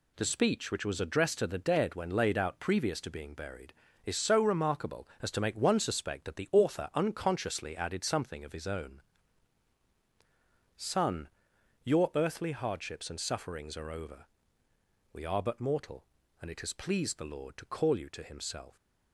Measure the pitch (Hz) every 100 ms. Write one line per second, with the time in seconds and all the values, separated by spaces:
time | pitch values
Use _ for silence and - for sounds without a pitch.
0 | _ - 107 - 233 - - 98 104 92
1 | 87 151 160 - 95 90 165 175 92 90
2 | 85 101 113 101 90 - - 202 117 80
3 | - 78 73 73 71 64 65 _ _ _
4 | - - - 220 214 180 156 147 85 62
5 | - - 113 - 107 107 143 220 - -
6 | - 71 - - 98 202 185 - 73 143
7 | 208 214 190 185 87 - 76 80 87 92
8 | - 156 131 73 73 82 85 98 67 67
9 | _ _ _ _ _ _ _ _ _ _
10 | _ _ _ _ _ _ _ _ - 190
11 | 156 85 71 _ _ _ _ _ 123 156
12 | 180 151 160 - 170 139 120 92 - 78
13 | - 82 - 117 - 80 76 80 78 82
14 | 76 71 - _ _ _ _ _ _ _
15 | _ - 78 98 98 - 123 147 - 67
16 | _ _ _ _ 85 80 - - - 196
17 | 151 - 76 71 67 - - - 160 123
18 | 69 - 80 71 - 76 67 _ _ _
19 | _